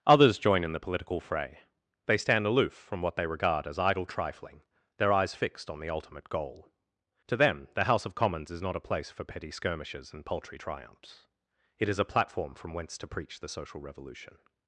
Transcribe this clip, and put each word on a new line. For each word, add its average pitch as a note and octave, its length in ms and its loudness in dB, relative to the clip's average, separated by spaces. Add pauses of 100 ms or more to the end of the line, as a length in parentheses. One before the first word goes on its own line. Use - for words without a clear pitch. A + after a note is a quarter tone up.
Others C#3+ 320 10
join F#2+ 240 4
in D#2+ 100 -2
the D#2+ 60 -4
political F2+ 400 -4
fray; D2+ 400 -6 (480)
they A2 100 4
stand G#2+ 300 2
aloof A#2 260 4
from - 300 -8
what F2 140 -2
they E2+ 100 0
regard D#2+ 400 0
as D2 100 -6
idle F#2 300 0
trifling: D2 540 -8 (360)
their G2+ 160 4
eyes F#2+ 220 2
fixed - 340 -6
on D2+ 100 -10
the D#2+ 120 -6
ultimate D#2 360 -8
goal. D2+ 420 -8 (580)
To A#2+ 100 -2
them F#2 380 2
the G2+ 80 0
House A#2 200 2
of F#2+ 120 -10
Commons F2 340 0
is E2+ 140 -8
not F#2 120 -4
a - 120 -8
place E2 240 -4
for - 120 -12
petty D#2+ 280 -12
skirmishes - 600 -6
and D2+ 140 -14
paltry - 320 -8
triumphs. - 720 -14 (520)
It G#2+ 100 2
is G2 100 0
a G2+ 60 2
platform F2 500 -2
from E2 200 -10
whence E2 240 -8
to - 100 -12
preach - 320 -8
the D2+ 80 -10
Social - 320 -12
Revolution. C#2 560 -14 (300)